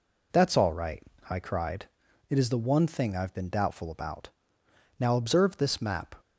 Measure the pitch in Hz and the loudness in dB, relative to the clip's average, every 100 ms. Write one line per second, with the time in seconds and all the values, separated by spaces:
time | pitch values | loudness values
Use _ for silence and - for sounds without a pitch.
0 | _ _ _ 165 180 135 92 82 82 - | _ _ _ 2 4 4 2 0 -6 -8
1 | - _ - 92 - 92 82 85 - _ | -14 _ -8 -8 -4 -4 -4 -6 -12 _
2 | _ _ _ 139 123 123 117 147 165 - | _ _ _ 0 2 0 2 2 2 0
3 | 120 92 95 - 90 104 98 - 82 78 | -2 -2 -4 -6 -4 0 -2 -2 -10 -8
4 | 78 73 - _ _ _ _ _ _ _ | -10 -10 -16 _ _ _ _ _ _ _
5 | 120 123 113 170 190 - 139 - 107 87 | 2 2 4 4 4 2 -2 0 -2 -4
6 | - - _ | -6 -18 _